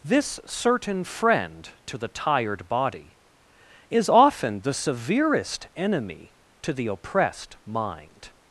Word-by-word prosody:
This 275 Hz, +4 st, +1 dB
certain 205 Hz, -6 st, 0 dB
friend 95 Hz, -, 0 dB, 0.2 s
to -, -, -9 dB
the -, -, -6 dB
tired 105 Hz, -3 st, -1 dB
body -, -, -3 dB, 0.7 s
is 230 Hz, -3 st, +2 dB
often 225 Hz, -, +6 dB
the 140 Hz, -, -1 dB
severest 155 Hz, -, 0 dB
enemy -, -, -4 dB, 0.3 s
to 165 Hz, -, -3 dB
the 130 Hz, -4 st, -5 dB
oppressed 95 Hz, -5 st, -2 dB
mind. 105 Hz, -8 st, -8 dB
140 Hz, 115 wpm, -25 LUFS, -, 0.7 s, often